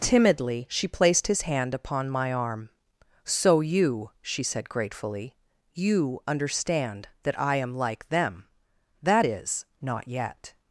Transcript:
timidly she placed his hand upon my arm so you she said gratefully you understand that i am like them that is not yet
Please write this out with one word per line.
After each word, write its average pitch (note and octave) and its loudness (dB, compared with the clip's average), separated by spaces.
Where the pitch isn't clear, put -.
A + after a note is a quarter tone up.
timidly C#3+ 4
she - -4
placed F3 4
his G#3 -2
hand C3 -2
upon C3+ -4
my C3 0
arm A#2 -4
so E3 4
you D#3 0
she - -6
said - -4
gratefully G#2+ -6
you F3 2
understand C#3+ -2
that - -2
i C#3 0
am B2+ -2
like B2 -4
them B2+ -2
that G3 4
is - -4
not B2+ -6
yet B2 -8